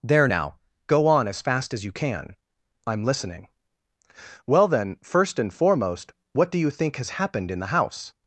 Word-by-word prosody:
"There 150 -1 +6
now, 125 - 0 0.3
go 150 0 +4
on 150 -7 +5
as 100 - -6
fast 130 -1 -2
as 115 -4 -5
you 100 - -7
can; - - -6 0.5
I'm 110 -2 -3
listening." 100 -9 -3 1.0
"Well, 205 +2 +6
then, 95 -3 -1
first 185 +2 +1
and - - -1
foremost, 95 - +1 0.2
what 175 - +3
do 180 - -1
you 155 -3 +2
think 145 0 -3
has 125 - -6
happened 110 - -3
in 90 -1 -5
the 95 - -6
house? - - -1
135 Hz, 180 wpm, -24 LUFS, 100-155 Hz, 1.0 s, There